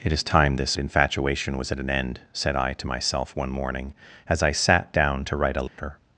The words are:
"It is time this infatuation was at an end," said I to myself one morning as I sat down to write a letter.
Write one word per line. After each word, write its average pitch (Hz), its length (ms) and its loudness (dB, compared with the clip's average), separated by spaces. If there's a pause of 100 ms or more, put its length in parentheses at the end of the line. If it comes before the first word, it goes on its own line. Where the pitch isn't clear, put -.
"It - 80 2
is 78 120 2
time 71 320 6
this 65 240 -2
infatuation 69 800 0
was 65 160 -4
at 67 80 -4
an 65 80 -4
end," 65 320 -2 (140)
said - 200 -2
I 67 200 0
to - 120 -10
myself 64 480 -4
one 67 160 -4
morning 67 440 -4 (340)
as 85 140 2
I 76 100 4
sat 87 400 2
down 69 320 2
to 73 120 -4
write 69 200 0
a 67 80 -2
letter. 73 320 -10 (220)